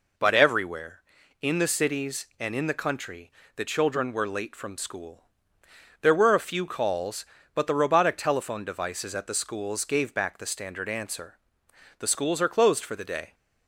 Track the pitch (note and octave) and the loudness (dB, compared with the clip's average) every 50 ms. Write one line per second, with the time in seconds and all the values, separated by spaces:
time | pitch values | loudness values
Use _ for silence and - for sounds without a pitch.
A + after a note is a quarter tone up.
0 | _ _ _ _ A2 G#2 G#2 A2+ C#3+ D3 A#2+ G#2+ F#2+ F2 E2+ D#2+ D#2+ E2 F2+ _ | _ _ _ _ 2 4 8 8 6 6 6 0 -2 -4 -8 -10 -12 -14 -16 _
1 | _ _ _ _ _ _ _ _ - C#3 D#3+ F3 E3+ D#3+ - - D#3 C#3+ C#3+ C#3 | _ _ _ _ _ _ _ _ -2 -2 0 0 0 0 2 0 0 0 0 -2
2 | C#3 C#3 C3 - - _ _ _ A2+ A2 A2 B2+ D#3 D#3 D3 - - D3+ C#3 B2+ | -4 -6 -6 -8 -10 _ _ _ -6 -4 -2 -2 -2 -2 -4 -2 -2 -4 -4 -4
3 | - - F2+ F2 E2+ _ _ - - _ _ - G#2+ - - D#3 D#3 D3+ C3 C#3 | -8 -12 -14 -16 -16 _ _ -20 -20 _ _ -8 -6 -4 0 2 2 2 2 0
4 | B2+ B2+ A2+ A2 G#2+ G2+ G2 G2+ G#2+ A#2 - - - G#2 G2 - - - - F#2 | -2 -2 -2 -2 -2 -2 -2 -4 -6 -6 -10 -12 -10 -10 -8 -8 -10 -10 -10 -12
5 | E2+ E2 E2 _ _ _ _ _ _ _ _ _ _ _ - - - - - _ | -12 -14 -16 _ _ _ _ _ _ _ _ _ _ _ -20 -20 -20 -20 -18 _
6 | - D#3 D#3 E3+ G#3+ A#3 G#3+ F3 - - E3+ F3+ F3+ - - - A#2+ G#2 F#2 F2 | 4 4 6 6 6 6 6 4 2 -2 -4 -4 -4 -4 -2 0 0 0 2 0
7 | F2 G#2 - - - _ - - _ _ _ D3+ D3 - D3 C#3+ D3 C#3+ D#3+ E3+ | -2 -4 -6 -10 -12 _ -20 -20 _ _ _ -2 0 2 2 2 4 6 6 6
8 | F3+ E3+ - - - D3+ C#3+ C3 - - A#2 G#2 G2+ G2 F#2 - F2 F2+ F2+ - | 6 4 0 0 0 2 2 2 0 -4 -6 -4 -4 -6 -4 -4 -4 -4 -4 -6
9 | - G2+ F#2+ G2 - - G#2 - - - - G#2+ G2+ G2+ G#2 G#2+ - - C#3+ C#3+ | -8 -6 -6 -6 -6 -4 -4 -4 -4 -4 -6 -4 -4 -4 -2 -4 -2 0 0 0
10 | C#3 A#2+ _ A2 G2 F2+ - - G2 - - - G2+ F#2+ F2+ F#2 F#2+ G2+ A2 A2+ | 0 0 _ -2 -2 -2 -4 -8 -8 -8 -8 -8 -8 -10 -6 -6 -6 -4 -4 -6
11 | G#2+ G2+ - - E2+ F2 _ _ _ _ _ _ _ _ _ - - - _ _ | -6 -8 -8 -10 -10 -14 _ _ _ _ _ _ _ _ _ -20 -20 -20 _ _
12 | - - - - C#3+ D3+ E3+ D#3+ F3 E3 - A3 A#3 G#3+ D#3 - - - A2 G2 | -2 -2 0 0 0 0 2 2 0 2 4 6 6 6 6 2 -2 -8 -10 -10
13 | G2 F#2+ F2 D#2 D#2 - _ _ _ _ _ _ _ | -6 -6 -6 -6 -6 -10 _ _ _ _ _ _ _